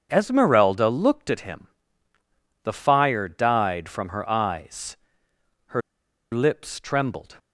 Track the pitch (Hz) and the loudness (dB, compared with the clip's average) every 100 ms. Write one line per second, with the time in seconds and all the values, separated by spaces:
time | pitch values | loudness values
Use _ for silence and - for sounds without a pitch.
0 | _ 165 208 262 226 110 98 98 113 131 | _ -2 2 2 4 6 6 4 0 2
1 | 233 285 - 120 98 78 - _ _ _ | 0 0 -4 -6 -6 -16 -18 _ _ _
2 | _ _ _ _ _ _ - - - 139 | _ _ _ _ _ _ -10 -2 2 4
3 | 143 113 95 82 120 117 101 87 82 - | 2 0 -6 -2 2 2 0 -2 -8 -10
4 | 92 101 101 110 104 82 - - - - | -8 -8 -4 -2 -2 -4 -12 -16 -16 -18
5 | _ _ _ _ _ _ _ 127 - _ | _ _ _ _ _ _ _ -8 -8 _
6 | _ _ _ 117 147 - - - - 139 | _ _ _ 0 0 0 -12 -16 -4 -4
7 | 135 71 - - _ | -2 -8 -16 -20 _